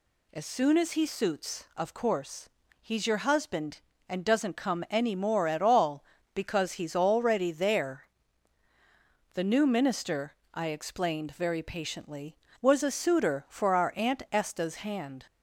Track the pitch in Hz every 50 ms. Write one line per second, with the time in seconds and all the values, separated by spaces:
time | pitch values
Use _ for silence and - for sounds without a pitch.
0 | _ _ _ _ _ _ - 156 151 - - - 254 277 311 339 339 - - 311
1 | 311 294 - - 240 180 151 - - - - - - _ _ - 165 - _ -
2 | - 233 190 139 139 - - - - _ _ _ _ _ _ _ _ - 220 220
3 | 185 226 214 196 202 262 294 302 294 _ - 160 151 151 - - _ _ _ _
4 | _ - 175 185 170 208 226 208 - 196 156 - - 208 175 170 165 - 208 220
5 | 240 233 196 185 196 214 220 208 170 160 160 160 185 220 254 233 170 147 143 -
6 | _ _ _ _ _ _ _ 196 190 - - 202 190 175 - - 175 156 - 180
7 | 180 196 214 233 240 233 220 202 185 175 160 151 180 202 220 190 143 135 131 139
8 | - _ _ _ _ _ _ _ _ _ _ _ _ _ _ _ _ _ _ _
9 | _ _ _ _ _ _ _ - 202 196 220 277 302 269 233 233 269 269 208 -
10 | - - 160 139 139 151 _ _ _ _ - 165 165 160 151 151 - - - -
11 | 180 170 160 156 156 147 135 - 170 170 170 165 160 - - 170 156 - - 151
12 | - - 147 143 143 156 - _ _ _ - _ - 254 285 254 294 277 - -
13 | - 349 349 320 233 165 139 139 - _ - - 214 196 185 180 175 151 - -
14 | 214 247 269 - - _ - 208 208 - - - 165 160 - - - 208 208 151
15 | 151 139 135 131 - _ _ _